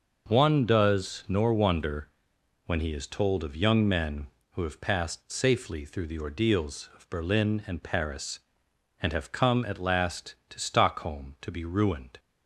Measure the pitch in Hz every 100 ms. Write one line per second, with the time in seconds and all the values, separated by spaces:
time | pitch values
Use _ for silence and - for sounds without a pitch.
0 | _ _ - 113 151 151 113 113 104 101
1 | 92 - - 95 113 110 101 85 78 73
2 | - _ _ _ _ _ - 85 82 73
3 | - - 101 95 78 76 107 110 104 90
4 | 78 73 71 _ _ - 82 - - 95
5 | 85 - _ - 131 120 - 80 73 -
6 | 80 80 76 73 113 98 73 - - -
7 | - 87 85 107 107 107 101 85 - 92
8 | 78 69 - - _ _ _ _ _ _
9 | 92 80 - - 127 123 107 92 90 90
10 | 90 - - - _ - - 120 95 -
11 | - 73 67 - - 85 85 92 104 78
12 | 64 - _ _